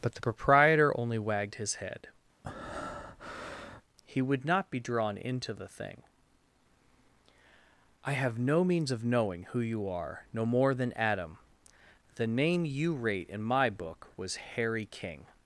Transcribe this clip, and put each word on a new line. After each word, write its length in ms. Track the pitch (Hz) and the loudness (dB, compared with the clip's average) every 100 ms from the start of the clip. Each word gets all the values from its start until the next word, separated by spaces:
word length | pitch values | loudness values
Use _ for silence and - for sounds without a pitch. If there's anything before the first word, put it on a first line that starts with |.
But 140 | 120 | -4
the 60 | - | -2
proprietor 760 | 123 107 - 139 151 156 147 - | -6 0 6 8 8 8 4 2
only 220 | 120 113 | -2 -2
wagged 360 | 107 104 104 | 0 -2 -2
his 200 | - 104 | -4 -6
head. 320 | - 98 - - _ _ _ - - - - - - - - - - - - - - _ - - | -4 -8 -10 -16 _ _ _ -12 -10 -10 -8 -8 -10 -14 -16 -14 -12 -12 -12 -14 -18 _ -20 -6
He 160 | 135 | -2
would 240 | 131 139 139 | 2 0 2
not 240 | 185 - | 0 0
be 100 | 127 | -6
drawn 380 | 120 117 107 101 | -2 0 0 -2
into 360 | 120 127 - | -4 -4 -4
the 140 | 98 92 | -8 -12
thing. 360 | - 101 90 - _ _ _ _ _ _ _ _ _ _ _ _ _ - - _ _ _ _ | -10 -12 -12 -20 _ _ _ _ _ _ _ _ _ _ _ _ _ -20 -20 _ _ _ _
"I 100 | - | -2
have 240 | 135 135 113 | 0 0 2
no 260 | 127 160 | 2 4
means 260 | 180 175 143 | 4 2 2
of 140 | 120 | 0
knowing 400 | 120 120 107 87 90 | 2 2 2 -2 -4
who 80 | 123 | -2
you 280 | 117 110 98 | -2 -2 -2
are 380 | 90 76 80 - | -2 -6 -10 -8
no 120 | 113 113 | -2 2
more 280 | 123 135 | 4 4
than 180 | 127 123 | 2 -2
Adam. 440 | - 110 101 82 85 - _ - - - - _ - | 0 0 0 -4 -12 -20 _ -20 -20 -20 -20 _ -2
The 120 | 113 | 0
name 380 | 117 156 175 165 | 2 2 2 0
you 280 | 135 165 | 0 -2
rate 360 | 147 113 98 - | 0 0 -2 -4
in 120 | 104 | -6
my 280 | 110 131 127 | 0 2 2
book 420 | 95 85 - - - | 0 -10 -10 -16 -10
was 200 | 92 - | -6 -6
Harry 500 | - - 117 113 104 | -6 -2 0 -2 -6
King." 420 | - 95 73 - - | -10 -10 -10 -18 -20